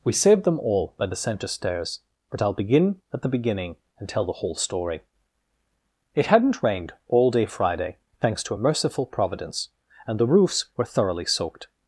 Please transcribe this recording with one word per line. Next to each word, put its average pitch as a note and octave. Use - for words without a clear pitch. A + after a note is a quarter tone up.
We A#2
saved G3
them E3+
all G2+
by G#2+
the F#2
center G#2
stairs F2
but -
I'll G#2
begin C#3+
at A#2+
the C#3
beginning, G#2+
and G2+
tell G#2+
the F2+
whole F2+
story. E2+
It C#3+
hadn't A#3+
rained F#2
all B2
day A#2
Friday, F2
thanks A2+
to -
a -
merciful C#3
Providence, F2+
and A2
the A#2
roofs F3+
were A#2+
thoroughly F2
soaked. -